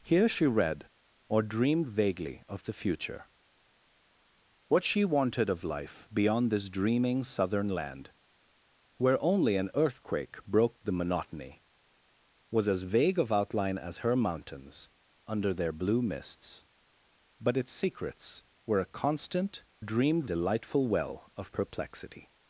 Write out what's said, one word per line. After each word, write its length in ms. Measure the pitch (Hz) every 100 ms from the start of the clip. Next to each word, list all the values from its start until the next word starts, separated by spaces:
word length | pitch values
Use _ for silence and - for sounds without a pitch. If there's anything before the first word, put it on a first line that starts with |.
Here 240 | - 170 226
she 200 | - 151
read 420 | 110 82 76 - _ _ _ _
or 120 | 110
dreamed 460 | 107 110 131 160 147
vaguely 540 | 104 101 87 78 64 -
of 140 | 98
the 100 | -
future. 540 | - 101 80 - - - _ _ _ _ _ _ _ _ _ _ _ _ _ _
What 160 | 165
she 220 | - 208
wanted 440 | 202 143 131 120 104
of 140 | 87
life 460 | 87 73 73 - -
beyond 400 | 107 104 113 120
this 180 | 107 98
dreaming 540 | 95 101 120 123 127
Southern 440 | 131 - 92 101 101
land, 440 | 90 71 67 - _ _ _ _ _ _ _ _ _
where 240 | 127 131
only 360 | 160 202 131 95
an 120 | 95
earthquake 600 | 135 156 - - 78 69 - -
broke 360 | 104 117 -
the 80 | 110
monotony, 680 | 92 87 87 - 78 65 - _ _ _ _ _ _ _ _ _
was 180 | 113 101
as 160 | 95
vague 360 | 90 110 160 180
of 120 | 117
outline 460 | 104 101 107 98 95
as 220 | 82 87
her 160 | 117
mountains 760 | 127 104 82 - 69 67 - - _ _ _ -
under 260 | 107 101
their 180 | 87 82
blue 300 | 80 92 117
mists, 640 | 117 69 - - - - _ _ _ _ _ _ _ _
but 160 | 117
its 160 | 127 123
secrets 720 | - 190 - 78 - - - _ _
were 140 | - 101
a 60 |
constant 760 | 92 - 139 151 - 180 196 - _ _
dreamed 460 | 104 113 139 165 127
delightful 600 | 85 87 113 - 143 127
well 440 | 92 67 67 -
of 160 | - 98
perplexity. 800 | - 101 - 78 - - - - _